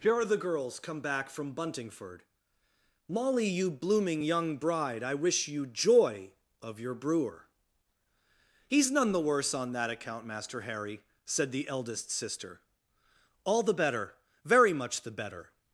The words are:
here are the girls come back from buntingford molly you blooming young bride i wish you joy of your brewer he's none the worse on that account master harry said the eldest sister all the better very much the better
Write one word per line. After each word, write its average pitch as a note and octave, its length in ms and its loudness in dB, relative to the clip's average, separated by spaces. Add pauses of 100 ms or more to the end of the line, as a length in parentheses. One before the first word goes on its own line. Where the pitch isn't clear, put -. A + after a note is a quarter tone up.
here A3+ 160 4
are A#3 80 0
the F#3+ 200 0
girls C#3+ 340 -2
come D#3 200 -8
back C#3 300 -2
from C#3+ 240 -8
buntingford A2+ 680 -8 (840)
molly A#3 400 2
you F#3 220 2
blooming E3+ 540 2
young E3 340 0
bride C#3+ 480 -2
i C3 100 -2
wish D#3+ 360 0
you D3 160 -4
joy B2 680 4 (300)
of A2 180 -10
your B2 140 -6
brewer A#2+ 540 -2 (1200)
he's C4+ 240 4
none C4 220 4
the F3+ 80 4
worse D3 340 2
on B2+ 200 -4
that A#2 160 0
account A2+ 360 -8
master A2 360 -8
harry G#2+ 400 -8 (240)
said C#3 260 -2
the C#3 160 -4
eldest A#2+ 420 -6
sister G2 520 -8 (840)
all A3 180 4
the G3+ 120 2
better C3 420 0 (300)
very A3+ 260 8
much B2+ 300 -4
the A2+ 100 -12
better F#2+ 400 -10 (220)